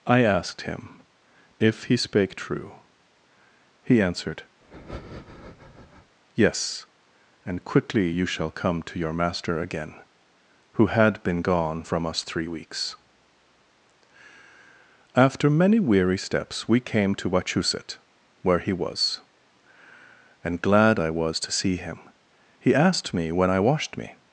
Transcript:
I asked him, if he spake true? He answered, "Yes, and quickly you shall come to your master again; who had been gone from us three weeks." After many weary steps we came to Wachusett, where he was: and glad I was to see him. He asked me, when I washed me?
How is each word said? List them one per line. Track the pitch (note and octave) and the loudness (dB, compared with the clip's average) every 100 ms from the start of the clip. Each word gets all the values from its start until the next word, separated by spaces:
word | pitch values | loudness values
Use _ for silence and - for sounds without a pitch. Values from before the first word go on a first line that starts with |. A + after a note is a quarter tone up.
| - | 4
I | B2 | 4
asked | A2+ F#2+ - - | 4 2 -2 -10
him, | - - G2+ - _ _ _ _ _ _ | -10 -10 -12 -20 _ _ _ _ _ _
if | A2 A2 | 2 2
he | - | 0
spake | A#2+ - G#2+ F#2+ | 0 2 2 2
true? | - - - G#2 - _ _ _ _ _ _ _ _ _ _ | -4 -8 -8 -10 -20 _ _ _ _ _ _ _ _ _ _
He | - A#2+ | 2 4
answered, | F#2+ F2 - D2+ - _ _ - - - - - - - - - - - - - _ _ _ | 4 -2 -8 -10 -16 _ _ -20 -14 -14 -14 -18 -18 -20 -20 -20 -20 -20 -20 -20 _ _ _
"Yes, | - G2 - - - - _ _ _ _ _ - | 2 2 2 -8 -10 -16 _ _ _ _ _ -10
and | F2+ | -10
quickly | - C#3+ - A2+ F2 | 0 0 2 0 0
you | E2+ | 0
shall | F2+ - D#2+ | -2 -2 -6
come | - G2 E2+ | -2 -2 -2
to | - F2+ | -6 -6
your | D#2+ | -4
master | E2+ F2 E2+ - E2 | -2 -2 -2 -6 -4
again; | F2 D#2+ D#2 - _ _ _ _ _ _ _ | -4 -8 -10 -16 _ _ _ _ _ _ _
who | - G2 | 0 2
had | A2+ G#2+ F#2+ | 4 2 2
been | F#2+ F2 | -4 -2
gone | E2+ F2 D#2+ E2 | 0 0 -2 -6
from | D#2+ E2+ E2 | -6 -4 -4
us | D#2 | -6
three | - E2 E2 | -8 -8 -8
weeks." | D#2+ - - - - _ _ _ _ _ _ _ _ _ _ _ _ - - - - - _ _ _ _ | -10 -12 -10 -10 -12 _ _ _ _ _ _ _ _ _ _ _ _ -20 -20 -20 -20 -20 _ _ _ _
After | - C3 - D3 | 4 4 4 2
many | D3+ F#3 A3+ | 4 4 4
weary | D#3 G2 F#2 F#2+ | 4 4 4 0
steps | - D#2 - - - | -2 -4 -4 -10 2
we | A#2+ | 0
came | - A2 G2 G2 | 2 0 0 0
to | F#2+ | 0
Wachusett, | F2+ - G#2 F2 F2 - - _ _ _ _ | -2 0 -2 -2 -4 -10 -18 _ _ _ _
where | F#2 F2 | 0 0
he | - | 0
was: | F2+ E2+ - - - _ _ _ _ _ _ - - - - _ _ | -4 -4 -4 -4 -4 _ _ _ _ _ _ -20 -20 -20 -20 _ _
and | E2+ F2 | -8 -4
glad | F#2+ G#2 A2 A2 | 2 6 6 4
I | D#2+ | 0
was | D#2+ D#2+ D#2+ | -2 -2 -4
to | - | -6
see | - G2 F2+ | -4 -2 -4
him. | F2+ - - _ _ _ _ _ | -6 -14 -18 _ _ _ _ _
He | C3 | 0
asked | B2+ F3+ E3+ - | 4 2 2 -4
me, | F#2 D#2+ | -4 -2
when | F2 F#2 | 2 4
I | F#2+ | 4
washed | G#2+ D3+ - - | 2 2 -4 -10
me? | A2 - _ | -14 -16 _